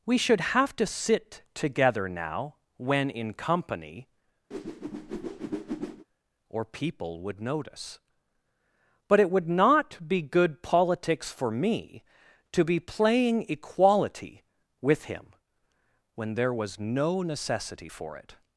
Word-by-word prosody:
We 245 +2 +3
should 230 -1 +4
have 265 +3 +2
to 220 - +2
sit 220 +2 -1
together 130 -9 +1
now 85 - -7 0.2
when 140 +2 +1
in 115 -4 -7
company, 130 - -4 2.4
or 110 +2 -5
people 110 - -7
would 100 +2 -9
notice; 140 +5 -7 1.1
but 205 0 +7
it 205 -4 +6
would 190 -3 +1
not 195 - +4
be 190 +2 +1
good 165 0 +2
politics 175 -2 +1
for - - -3
me 140 - -3 0.5
to 175 - +4
be 170 +1 +1
playing 230 +3 +2
equality 185 +6 +2 0.4
with - - +2
him - - -11 0.8
when 110 -1 -7
there 125 +2 +1
was 105 -4 -5
no 145 - -1
necessity 155 -6 -5
for - - -12
it. - - -21
160 Hz, 115 wpm, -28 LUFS, 115-190 Hz, 2.4 s, but